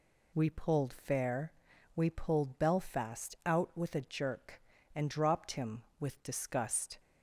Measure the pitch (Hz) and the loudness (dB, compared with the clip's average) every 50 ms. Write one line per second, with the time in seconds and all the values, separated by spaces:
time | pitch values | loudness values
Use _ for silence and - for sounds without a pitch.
0 | _ _ _ _ _ _ _ 160 156 156 - - - 170 160 147 139 123 - - | _ _ _ _ _ _ _ 2 2 2 0 -2 0 2 2 2 2 0 -4 -12
1 | - - 143 131 127 123 123 131 151 160 _ - _ _ - - - _ _ 165 | -2 0 0 2 2 2 0 -2 -4 -6 _ -20 _ _ -20 -20 -20 _ _ 0
2 | 165 165 - - - - 160 151 147 135 131 _ 156 156 175 190 - - - 139 | 0 0 0 -2 0 2 2 2 2 0 0 _ 4 4 4 2 0 -2 -4 -4
3 | 113 110 113 - - - - _ _ 175 160 170 180 - - 165 170 - - 151 | -4 -2 -6 -10 -10 -12 -12 _ _ 2 2 2 2 0 -4 -6 -4 -2 -2 -4
4 | 123 _ - - 143 135 120 - _ - - - - - - - _ _ - 151 | -4 _ -4 -2 -2 -2 -2 -4 _ -20 -20 -20 -20 -20 -20 -20 _ _ -4 -2
5 | 147 143 - 151 156 156 165 165 - - - 143 123 110 110 120 - _ _ _ | -2 -2 0 2 4 4 2 2 0 -8 -6 -4 -4 -4 -6 -8 -12 _ _ _
6 | 147 135 - _ _ - 123 - - - - 131 113 110 - - - - - - | -6 -6 -6 _ _ -6 -6 -6 -6 -2 -2 -2 0 0 -2 -4 -4 -6 -12 -18
7 | _ _ _ _ | _ _ _ _